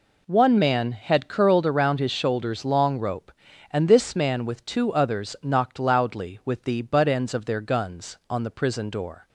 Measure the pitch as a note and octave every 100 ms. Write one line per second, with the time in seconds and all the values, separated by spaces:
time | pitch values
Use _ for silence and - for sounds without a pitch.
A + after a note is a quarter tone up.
0 | _ _ - F#3+ B3+ A3+ D3 B2 A#2 A#2+
1 | - D3+ - - G3 F3+ D#3+ C#3+ C#3 C#3+
2 | C3 - C#3 B2 A#2 A2 C3+ C#3 C#3+ C3+
3 | G#2+ F2+ _ _ _ - - D3 E3 C#3
4 | - F3+ C#3 B2+ A#2 A#2 - A#3+ A#3+ D3+
5 | C3+ G#2+ G#2 - C#3 C3+ B2 - C3 B2+
6 | B2 A2+ F2+ F#2+ - B2 - A#2+ A#2 D3
7 | D3+ B2+ B2+ B2 G#2+ G#2+ G#2+ B2+ F#2+ F2
8 | - - _ A#2+ A2+ - C3+ A#2+ G#2 G#2
9 | F2 E2 _